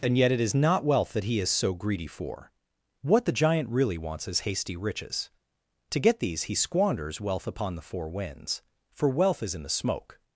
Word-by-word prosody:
And 125 0 +3
yet 130 -1 +6
it 130 - +2
is 115 0 +1
not 155 +5 +4
wealth 145 -3 +3
that 110 -4 -2
he 115 0 0
is 90 -2 +1
so 95 - +3
greedy 95 -2 -4
for: - - -10 0.5
what 220 - +4
the - - +3
giant 155 -4 +3
really 120 -7 +1
wants 80 -1 -7
is 90 -3 +1
hasty 95 -3 -3
riches. 100 +3 -4 0.6
To - - +1
get 230 +2 +5
these 80 -3 -2
he - - -5
squanders 75 +1 +1
wealth 100 -3 -3
upon 100 -3 -5
the 80 - -10
four 80 0 -7
winds, 90 -6 -5 0.3
for 145 - +1
wealth 180 +3 +2
is 105 - -2
in 85 -5 -9
the 70 - -13
smoke. - - -2
105 Hz, 210 wpm, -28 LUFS, 90-135 Hz, 0.6 s, yet